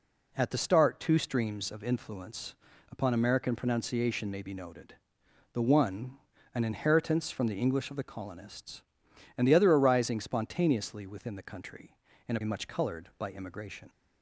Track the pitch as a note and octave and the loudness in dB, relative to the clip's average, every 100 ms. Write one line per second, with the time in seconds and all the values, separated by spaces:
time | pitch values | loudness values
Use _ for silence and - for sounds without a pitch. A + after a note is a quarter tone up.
0 | _ _ _ - A#2+ B2+ - E3+ C#3+ - | _ _ _ -4 -2 -2 4 6 6 2
1 | - D#3+ - B2+ A2 G#2 G2 G#2+ G#2+ B2 | 2 2 2 0 0 -4 -8 -6 -2 -2
2 | - G2+ F#2 - - - _ - _ - | -4 -10 -10 -12 -14 -16 _ -20 _ -2
3 | C3 A#2 A#2+ B2+ - A#2 B2 A#2 - A#2+ | 0 2 2 2 0 -2 0 -2 -2 -2
4 | A#2+ - G#2 G2 F#2+ G2 F2 D#2+ D#2 - | 0 -2 -6 -6 -8 -8 -10 -14 -20 -20
5 | _ _ _ _ _ A#2+ A#2+ D3 A2 F#2+ | _ _ _ _ _ -2 4 4 4 -2
6 | B2+ C3+ _ _ _ B2 A2+ G#2+ D3+ D#3+ | -10 -12 _ _ _ -2 -2 0 4 4
7 | - D#3+ - - A#2+ G2 B2 C3+ - C#3 | 4 -2 -2 -2 -2 0 0 0 -4 -10
8 | - - G2+ F2 G2+ - - - _ _ | -10 -10 -10 -12 -16 -18 -18 -20 _ _
9 | _ - - - B2 D#3+ G3 D3+ C3+ B2+ | _ -20 -16 0 6 8 8 8 6 4
10 | A#2+ A2+ - A#2+ A2 - F3 A#2 - G#2+ | 2 -4 -2 -4 -4 0 2 2 -2 -10
11 | F#2+ G2+ A#2 G2 - F#2 - - - _ | -12 -10 -8 -10 -10 -12 -12 -16 -20 _
12 | _ _ - A#2 G#2+ G2+ - - C3 E2 | _ _ -6 -4 -2 -4 -6 -2 -2 -4
13 | F2 _ G2+ F#2+ F#2 F2 G#2 - - _ | -12 _ -8 -8 -10 -10 -12 -14 -18 _
14 | _ _ | _ _